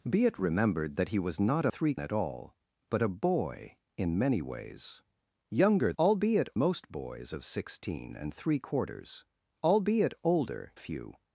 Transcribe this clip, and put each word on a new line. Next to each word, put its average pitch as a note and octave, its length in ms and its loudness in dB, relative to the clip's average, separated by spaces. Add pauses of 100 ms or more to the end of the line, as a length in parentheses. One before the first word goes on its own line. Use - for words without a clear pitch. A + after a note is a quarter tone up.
Be G#3 160 4
it A3+ 140 0
remembered E2+ 560 2
that F#2 140 2
he G#2 100 0
was F2 200 -2
not C#3 260 2
a A#2+ 60 2
three D3+ 300 0
at D2 120 -6
all, D2+ 440 -4 (340)
but A2+ 120 0
a A2+ 60 2
boy F#2 680 -2 (200)
in E2+ 200 0
many A#2 240 2
ways A1 600 -10 (480)
younger D3 500 4
albeit G3 580 4
most E3 320 0
boys B1 420 -8
of D2+ 140 -8
sixteen B1 720 -8
and D3 160 -6
three D3+ 260 -2
quarters, - 640 -6 (400)
albeit G3 500 4 (100)
older C#3 520 0
few. A#1+ 400 -8 (180)